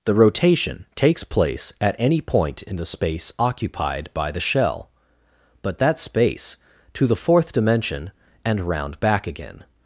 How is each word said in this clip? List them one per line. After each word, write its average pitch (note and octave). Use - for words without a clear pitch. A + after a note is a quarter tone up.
The G#2
rotation A2
takes D#3
place -
at G2+
any D3
point D#2+
in -
the E2
space -
occupied D#2
by D2+
the D2+
shell, F#2
but F#2+
that D3+
space -
to -
the A#2
fourth E3+
dimension A2
and G#2+
round D#2
back G#2+
again. A1+